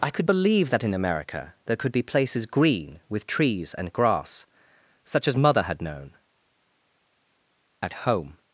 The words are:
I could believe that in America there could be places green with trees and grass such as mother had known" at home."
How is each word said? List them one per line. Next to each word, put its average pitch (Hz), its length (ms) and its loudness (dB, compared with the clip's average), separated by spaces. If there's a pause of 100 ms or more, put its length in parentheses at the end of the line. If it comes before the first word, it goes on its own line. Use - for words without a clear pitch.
I 143 80 -2
could 165 180 -2
believe 190 440 4
that 110 120 2
in 110 100 0
America 82 600 -4 (120)
there 117 100 0
could - 160 -4
be 123 100 2
places 127 440 -2
green 92 640 0
with 104 180 -6
trees 107 480 -2
and 90 180 -6
grass 107 540 0 (580)
such - 240 -2
as 131 80 0
mother 135 260 4
had 82 180 -6
known" 73 360 -10 (1600)
at - 240 -8
home." 85 320 -2 (160)